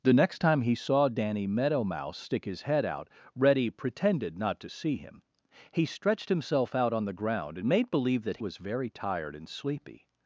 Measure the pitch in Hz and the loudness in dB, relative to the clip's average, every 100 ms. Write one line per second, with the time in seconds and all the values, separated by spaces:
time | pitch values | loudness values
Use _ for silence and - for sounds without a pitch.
0 | 131 127 180 - 170 151 117 117 - 139 | 8 6 6 2 2 4 2 0 2 2
1 | 143 113 107 107 98 107 143 147 101 80 | 4 2 -2 -2 -2 0 0 0 -2 -4
2 | 69 - - 127 104 90 - 147 104 71 | -8 -10 -6 -4 -4 -8 -2 -2 0 -6
3 | 76 - - - 135 135 117 - 127 - | -10 -20 -18 2 4 4 0 -2 -6 0
4 | 202 170 90 82 104 90 - - 160 131 | 0 2 -2 -2 -4 -4 -10 -6 -4 -4
5 | - - _ _ _ - - - 160 - | -8 -20 _ _ _ -20 -6 -2 -2 0
6 | 196 220 - 180 - 143 120 127 120 113 | -2 -2 0 -2 2 0 2 2 2 2
7 | 104 92 107 110 76 82 110 196 247 156 | -2 -2 -2 -2 -4 -2 2 2 2 0
8 | 127 127 107 90 107 - 95 120 123 - | 2 0 -2 -4 -6 -6 -6 -4 -6 -6
9 | 101 87 76 73 80 - 139 147 - 57 | -4 -4 -4 -10 -12 -8 -6 -6 -10 -20
10 | _ _ | _ _